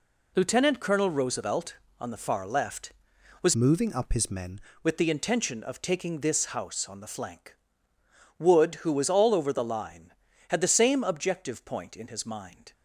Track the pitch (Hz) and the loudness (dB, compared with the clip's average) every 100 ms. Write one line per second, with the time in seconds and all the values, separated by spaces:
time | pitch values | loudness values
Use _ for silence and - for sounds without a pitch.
0 | _ _ _ - 185 226 294 269 - 196 | _ _ _ -2 2 2 2 0 0 2
1 | 196 143 127 117 104 131 - - _ _ | 2 0 -2 -2 -2 -2 -4 -18 _ _
2 | 123 110 - 107 95 135 107 - - _ | -10 -6 -4 -4 0 -2 -2 -8 -16 _
3 | _ _ - - 180 120 127 165 233 127 | _ _ -20 -2 2 4 4 4 2 -2
4 | - 117 - 95 90 95 - - 165 160 | -2 0 0 -6 -8 -12 -16 -4 -4 0
5 | 165 147 - 233 - 117 117 - - 180 | 0 0 0 0 -2 -8 -10 -10 -4 -2
6 | 170 160 151 147 - 123 92 - - 98 | -2 -2 0 0 -2 -6 -6 -8 -8 -10
7 | 104 - 107 85 - _ _ _ _ _ | -12 -8 -8 -10 -20 _ _ _ _ _
8 | _ _ - _ 165 170 170 160 165 139 | _ _ -20 _ 6 8 6 2 0 0
9 | 139 190 226 196 139 127 117 110 90 85 | 2 4 6 4 0 -2 -2 -4 -6 -14
10 | 82 _ _ _ _ 175 170 - 233 277 | -20 _ _ _ _ 0 2 4 4 4
11 | 190 156 190 180 - 113 - 113 87 - | -2 -2 -2 -2 -6 -10 -8 -8 -8 -14
12 | 117 110 113 107 95 - - _ | -12 -10 -8 -10 -12 -20 -20 _